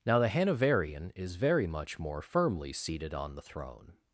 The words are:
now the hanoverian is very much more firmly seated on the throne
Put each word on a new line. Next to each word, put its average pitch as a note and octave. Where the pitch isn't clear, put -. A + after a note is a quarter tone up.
now A#2
the A#2+
hanoverian A2+
is F2+
very C3+
much D#2
more D2
firmly F#2
seated D#2
on C#2+
the C#2+
throne C2+